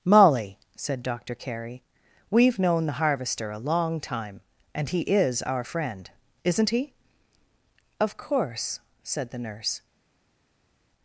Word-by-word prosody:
"Molly," 155 Hz, -, +8 dB, 0.2 s
said 135 Hz, -4 st, -4 dB
Doctor 120 Hz, -1 st, -5 dB
Carey, 120 Hz, 0 st, -8 dB, 0.5 s
"we've 240 Hz, +2 st, +6 dB
known 170 Hz, -4 st, +3 dB
the 145 Hz, -1 st, -3 dB
Harvester 130 Hz, -8 st, 0 dB
a 105 Hz, -, -7 dB
long 165 Hz, +5 st, 0 dB
time, 110 Hz, -8 st, -6 dB, 0.3 s
and 150 Hz, -2 st, -3 dB
he 180 Hz, +2 st, 0 dB
is 175 Hz, -11 st, +3 dB
our 130 Hz, -1 st, -2 dB
friend, 125 Hz, -, -5 dB, 0.3 s
isn't 195 Hz, +5 st, +3 dB
he?" 245 Hz, +6 st, 0 dB, 1.1 s
"Of 215 Hz, 0 st, 0 dB
course!" 205 Hz, -, -2 dB, 0.2 s
said 120 Hz, -, -4 dB
the 125 Hz, -, -9 dB
nurse. 110 Hz, -2 st, -3 dB
140 Hz, 125 wpm, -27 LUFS, 120-180 Hz, 1.1 s, Molly